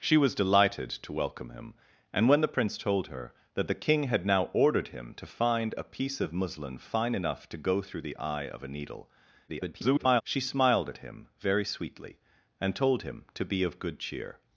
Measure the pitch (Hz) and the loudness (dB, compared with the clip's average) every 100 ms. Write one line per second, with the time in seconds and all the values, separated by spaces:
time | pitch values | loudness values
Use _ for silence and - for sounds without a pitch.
0 | - 156 135 - 95 98 101 - 64 - | 4 4 4 2 6 6 6 2 -8 -8
1 | - 76 73 - 62 58 57 - _ _ | -6 -2 -2 -4 -12 -12 -14 -18 _ _
2 | _ - 117 147 151 135 107 - 107 98 | _ 2 6 6 4 0 -2 0 0 0
3 | - 67 60 _ _ - 87 98 - 151 | 0 -8 -12 _ _ -4 -2 0 2 2
4 | 139 113 92 98 92 107 143 120 76 67 | 2 0 2 2 2 4 4 4 -2 -10
5 | 58 57 87 - 120 117 113 - - - | -12 -14 -16 -2 0 2 -2 -4 -10 -6
6 | 135 - 87 85 92 - 69 64 - 113 | -6 -2 -2 -2 -4 -4 -10 -10 -4 -2
7 | 120 110 85 73 - 80 82 95 98 85 | 0 -2 -2 -4 -8 -4 0 0 0 -8
8 | 73 - 76 73 71 - 67 71 73 52 | -8 -6 -4 -4 -6 -8 -8 -8 -8 -10
9 | - _ _ _ _ 78 87 - 107 143 | -14 _ _ _ _ -6 -6 -2 0 2
10 | 131 123 - 139 - 135 131 110 73 - | 4 2 0 -6 -4 2 4 4 0 -8
11 | 62 55 58 _ 98 101 98 - 82 - | -14 -16 -20 _ 0 2 0 -6 -8 -8
12 | 80 - _ _ _ _ 98 95 135 127 | -16 -16 _ _ _ _ -2 2 2 2
13 | 73 57 - - 92 95 90 - 90 76 | -2 -10 -14 -8 -2 0 0 -2 -6 -6
14 | - 67 50 - _ | -10 -8 -10 -14 _